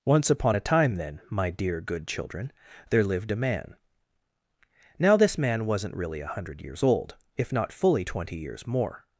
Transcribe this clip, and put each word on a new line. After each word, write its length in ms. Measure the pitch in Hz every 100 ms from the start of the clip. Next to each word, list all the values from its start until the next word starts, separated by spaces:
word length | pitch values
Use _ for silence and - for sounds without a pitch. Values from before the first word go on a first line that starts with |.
Once 240 | - 151 -
upon 280 | 143 123
a 60 | 101
time, 340 | - 160 147
then, 260 | 95 76 73 _
my 220 | 101 92
dear 300 | 87 95 82
good 260 | 78 85 78
children, 460 | - - 85 131 _ - - -
there 140 | 117
lived 280 | 101 92 107
a 40 |
man. 400 | 107 131 92 - - _ _ _ _ _ _ _ _ _ _ _ -
Now 180 | 180 208
this 200 | 208 -
man 280 | 131 113
wasn't 300 | 110 104 101
really 260 | - 85 78
a 60 | 73
hundred 340 | - 87 73
years 220 | 69 67
old, 340 | 135 107 - - _ -
if 160 | 120
not 200 | 127 107
fully 320 | - 190 131
twenty 340 | 92 98 82 82
years 320 | 73 - -
more. 380 | 127 110 - _